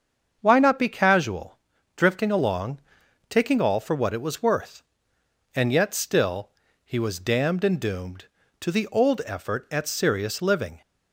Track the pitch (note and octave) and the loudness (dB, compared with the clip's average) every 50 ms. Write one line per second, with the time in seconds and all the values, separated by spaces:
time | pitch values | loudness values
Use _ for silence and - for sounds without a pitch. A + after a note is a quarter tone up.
0 | _ _ _ _ _ _ _ _ - G#3 A#3 C4+ C4+ C#4 C4 - B3+ A#3+ - - | _ _ _ _ _ _ _ _ 4 6 6 6 6 4 4 2 -2 -4 0 2
1 | G3 F#3+ G3 F#3 C#3+ A#2+ F#2+ E2 - - _ _ _ _ _ _ _ _ _ - | 4 4 4 4 2 -2 -6 -8 -10 -14 _ _ _ _ _ _ _ _ _ 2
2 | E3 F#3 F#3 - A3 G#3 G#3 F#3 C#3 G#2+ F#2 F2+ F#2+ A2+ C#3 - _ _ _ _ | 2 2 2 2 -2 0 0 2 2 0 0 -2 -4 -6 -8 -10 _ _ _ _
3 | _ _ _ _ _ _ - - A#3 - C#4 A#3 D#3+ G#2+ G2 A2 - - E3 D3+ | _ _ _ _ _ _ 0 0 2 2 0 2 2 2 2 0 -2 -4 -2 0
4 | A2+ - G#2+ A#2 C3 D#3 D3 - - A#3 G3 - - - - - _ _ _ _ | 0 -2 -2 -4 -6 -6 -6 -2 0 0 0 0 -4 -10 -20 -20 _ _ _ _
5 | _ _ _ _ _ _ _ _ _ _ _ C3+ B2 A#2+ B2 D#3+ G3 G#3+ - - | _ _ _ _ _ _ _ _ _ _ _ -2 0 2 2 2 2 0 -2 -8
6 | - - - E3+ A2+ F#2 F2 G2 G#2 _ _ _ _ _ _ _ _ _ - A#2+ | -6 0 2 2 2 2 -2 -8 -10 _ _ _ _ _ _ _ _ _ -4 -2
7 | A#2 G#2+ F#2+ F2 F#2 A#2 A#2 B2 C3+ D#3 F3+ F3+ F#3 G3 F#3+ C#3 A#2 G#2+ F#2+ F2+ | -2 -2 -4 -6 -2 -2 0 0 0 0 -2 0 0 -2 -2 -2 -2 -4 -4 -6
8 | F#2 F#2 F2+ F#2 - _ _ _ _ _ _ _ - F3 E3 A3 G3+ - - A3 | -8 -12 -14 -16 -20 _ _ _ _ _ _ _ -8 -4 -2 -2 -4 0 0 2
9 | B3 C#4 C4 - - - G2 F2+ - - G2+ C3 - _ D3 D3 D#3 - - - | 2 2 2 -2 -6 -8 -10 -8 -6 -4 -6 -6 -6 _ -6 -6 -4 -6 -6 -2
10 | G3 D#3+ G#2+ G2 G2+ A2 - - F3+ F#3+ G3+ E3+ A2 D#2+ D#2 D#2 _ _ _ _ | 0 0 0 0 -4 -6 -6 -4 -2 -2 0 -2 -2 -10 -10 -18 _ _ _ _
11 | _ _ | _ _